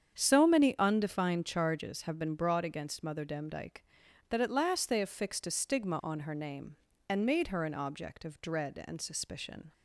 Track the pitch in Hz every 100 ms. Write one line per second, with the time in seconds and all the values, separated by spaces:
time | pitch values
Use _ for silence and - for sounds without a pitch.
0 | _ - - 277 330 320 277 - 196 214
1 | 208 - 180 175 165 175 160 160 - -
2 | - 160 160 156 170 170 170 156 147 -
3 | 156 156 147 147 151 151 170 - _ _
4 | - - _ 233 247 262 339 359 - 226
5 | 196 - 202 - 180 - - 269 196 156
6 | 160 151 151 151 151 139 143 147 _ _
7 | - 196 226 320 339 185 156 143 139 151
8 | 160 - 160 147 165 160 143 - - 160
9 | - 156 - - - - 156 _